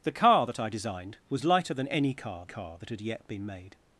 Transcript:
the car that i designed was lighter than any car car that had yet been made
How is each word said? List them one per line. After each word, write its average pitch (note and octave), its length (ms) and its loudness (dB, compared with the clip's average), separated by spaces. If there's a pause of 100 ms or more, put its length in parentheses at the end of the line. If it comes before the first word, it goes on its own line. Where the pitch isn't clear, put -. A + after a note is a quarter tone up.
the D#3 80 0
car F#3+ 360 6
that A#2+ 160 -6
i A2 80 -2
designed G2 480 -6 (120)
was B2+ 140 -2
lighter E3+ 300 4
than C3+ 160 -2
any C#3 240 2
car F2+ 320 -10
car E2+ 340 -10
that - 120 -16
had G#2+ 120 -8
yet A2+ 260 -8
been G2+ 180 -8
made F#2+ 300 -12 (240)